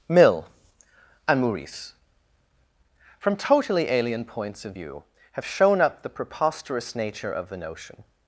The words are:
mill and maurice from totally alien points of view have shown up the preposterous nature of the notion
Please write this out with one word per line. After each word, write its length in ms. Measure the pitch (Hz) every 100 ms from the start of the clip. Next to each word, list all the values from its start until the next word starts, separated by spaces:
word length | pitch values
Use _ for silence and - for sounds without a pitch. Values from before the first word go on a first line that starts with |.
| -
mill 360 | 175 143 85 - _ _ _ _ _ _ _ -
and 120 | 135
maurice 540 | 123 95 69 - - _ _ _ _ _ _ _ _ _ _ _ - _
from 200 | 202 202
totally 500 | - 285 - 185 156
alien 380 | 127 120 117
points 400 | 117 - 104 101
of 100 | 107
view 300 | 92 78 71 _ _ _
have 120 | -
shown 360 | - - 196 196
up 200 | 151 -
the 80 | -
preposterous 880 | - 120 - 156 - - 123 -
nature 360 | 120 107 - 107
of 180 | 85 90
the 80 | 95
notion 460 | 80 82 - - - _